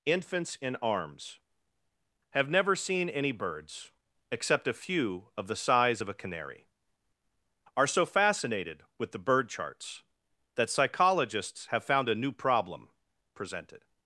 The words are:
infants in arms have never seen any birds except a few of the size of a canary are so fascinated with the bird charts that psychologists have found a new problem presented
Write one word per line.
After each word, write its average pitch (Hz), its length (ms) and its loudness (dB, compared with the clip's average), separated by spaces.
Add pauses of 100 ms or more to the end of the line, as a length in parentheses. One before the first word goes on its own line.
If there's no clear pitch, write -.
infants 175 520 -2
in 127 180 -4
arms 90 600 -2 (920)
have 139 180 0
never 185 260 2
seen 180 320 -2
any 143 240 -2
birds 87 600 -8 (400)
except 143 360 0
a 120 60 0
few 110 640 -4
of 101 80 -6
the 101 100 -4
size 123 460 4
of 104 80 -4
a 98 60 -8
canary 80 540 -10 (1080)
are 139 120 6
so 170 180 4
fascinated 113 800 0 (140)
with 113 140 -4
the 104 80 -10
bird 127 300 4
charts - 540 -10 (520)
that 117 140 2
psychologists 139 1000 0
have 113 120 0
found 135 260 2
a 110 60 2
new 127 160 -2
problem 90 580 0 (440)
presented 85 540 -12 (180)